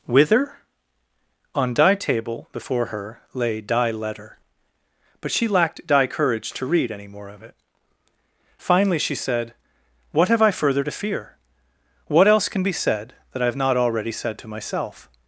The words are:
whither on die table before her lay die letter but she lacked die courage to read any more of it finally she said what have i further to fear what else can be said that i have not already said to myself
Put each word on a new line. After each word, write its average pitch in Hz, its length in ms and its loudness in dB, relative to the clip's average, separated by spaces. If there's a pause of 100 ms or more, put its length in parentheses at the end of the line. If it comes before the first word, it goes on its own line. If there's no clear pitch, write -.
whither 156 480 4 (1000)
on 127 200 0
die 160 220 6
table 120 560 -4
before 120 360 -4
her 107 360 -10 (100)
lay 117 280 -2
die 117 300 0
letter 107 480 -8 (800)
but 143 120 -4
she 226 160 0
lacked 175 380 0
die 139 200 4
courage 127 460 -2
to - 140 -6
read 147 240 0
any 101 160 -10
more 101 220 -14
of 104 140 -16
it 110 120 -18 (1000)
finally 185 420 2
she - 160 -4
said 120 400 -4 (580)
what 170 160 4
have 220 140 4
i 214 80 6
further 139 340 0
to 147 60 -4
fear 170 460 -8 (680)
what 175 220 6
else 214 200 4
can 190 140 -2
be 190 100 0
said 110 420 -4 (180)
that 123 100 -2
i 123 40 2
have 120 100 -2
not 135 200 0
already 113 360 0
said 110 260 -6
to 113 100 -14
myself 110 600 -8 (180)